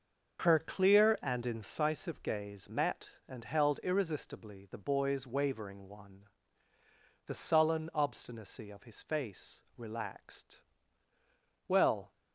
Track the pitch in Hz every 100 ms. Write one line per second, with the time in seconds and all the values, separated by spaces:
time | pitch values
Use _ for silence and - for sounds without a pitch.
0 | _ _ _ - 175 160 - - 190 202
1 | 214 220 147 123 120 113 101 - 151 156
2 | - 143 - 107 101 101 - 113 165 -
3 | - - - 127 113 156 147 143 180 190
4 | 165 156 - 110 107 98 98 107 101 139
5 | 139 139 131 131 143 113 101 98 98 104
6 | 101 98 104 _ _ _ _ _ _ _
7 | _ _ - 143 - 160 160 160 156 156
8 | 143 - - 113 101 - 104 101 117 -
9 | - 156 120 92 - - _ - 113 117
10 | 104 - - - - - _ _ _ _
11 | _ _ _ _ _ _ - 190 151 107
12 | 95 _ _